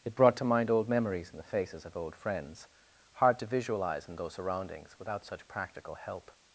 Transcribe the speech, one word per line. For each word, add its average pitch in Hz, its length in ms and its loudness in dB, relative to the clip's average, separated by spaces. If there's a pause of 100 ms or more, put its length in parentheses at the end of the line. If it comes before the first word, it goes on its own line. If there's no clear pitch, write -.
It 107 120 -6
brought 127 220 10
to - 60 -4
mind 117 280 4
old 113 180 4
memories 104 400 0
and - 80 -14
the 92 300 -4
faces - 180 -14
of 82 100 -16
old 82 200 -6
friends, 82 520 -8 (460)
hard 127 260 6
to 117 60 -8
visualize 107 600 -2
in 87 80 -12
those 85 180 -8
surroundings 92 680 -6
without 98 260 -8
such - 240 -14
practical - 480 -10
help. - 360 -12 (220)